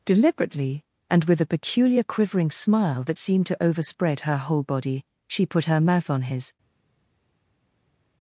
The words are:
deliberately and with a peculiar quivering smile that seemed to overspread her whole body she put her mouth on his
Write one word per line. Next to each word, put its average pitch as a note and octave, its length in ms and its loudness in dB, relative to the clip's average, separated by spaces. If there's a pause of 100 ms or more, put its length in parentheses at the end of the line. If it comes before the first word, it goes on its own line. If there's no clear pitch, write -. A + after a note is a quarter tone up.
deliberately E3+ 760 0 (260)
and E3+ 160 4
with E3 160 4
a D#3+ 40 2
peculiar A#3+ 580 0
quivering F#3 460 -2
smile F3 540 0
that D#3+ 160 -4
seemed F#3+ 300 0
to - 160 -4
overspread E3 580 -2
her D3 160 -2
whole C#3+ 260 -2
body C3+ 420 -4 (220)
she - 180 0
put E3 200 -2
her D#3+ 160 2
mouth F3 280 2
on C3+ 140 -2
his B2+ 300 -6 (1800)